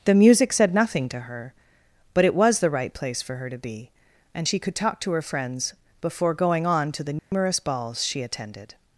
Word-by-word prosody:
The 200 - +6
music 235 +5 +8
said 210 -5 +4
nothing 215 - +1
to 125 0 -9
her, 120 +1 -13 0.6
but 180 0 +6
it 185 - +4
was 220 +4 +5
the 175 -5 +2
right 130 -3 -3
place 125 -4 -5
for 130 - -9
her 130 0 -9
to 125 - -9
be, 120 -1 -12 0.4
and 165 -2 -2
she 195 +5 +1
could 190 -1 -6
talk 220 +4 -1
to 190 - -4
her 165 -2 -1
friends 130 -3 -4 0.3
before 170 0 -2
going 170 0 +1
on 155 -4 +1
to 150 - -7
the 145 -1 -7
numerous 185 +4 -1
balls 120 -5 -4
she 140 - -2
attended. 105 -4 -10
155 Hz, 215 wpm, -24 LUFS, 125-185 Hz, 0.6 s, music